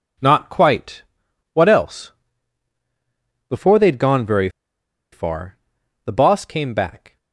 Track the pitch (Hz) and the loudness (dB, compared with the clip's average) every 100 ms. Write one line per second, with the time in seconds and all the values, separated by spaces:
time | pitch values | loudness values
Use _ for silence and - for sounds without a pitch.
0 | _ _ 131 147 - - 165 113 - - | _ _ 0 0 -2 0 0 0 -8 -20
1 | _ _ _ _ _ 160 175 185 78 - | _ _ _ _ _ 0 2 2 0 -14
2 | - _ _ _ _ _ _ _ _ _ | -20 _ _ _ _ _ _ _ _ _
3 | _ _ _ _ _ 127 180 214 202 123 | _ _ _ _ _ -4 0 4 2 0
4 | 135 135 110 104 95 - _ _ _ _ | -2 -2 0 -2 -2 -6 _ _ _ _
5 | _ _ 85 80 92 _ _ _ _ _ | _ _ -8 -8 -12 _ _ _ _ _
6 | - 101 151 202 - 160 139 107 90 - | -8 0 2 0 -4 -8 -6 -6 -8 -10
7 | _ _ _ | _ _ _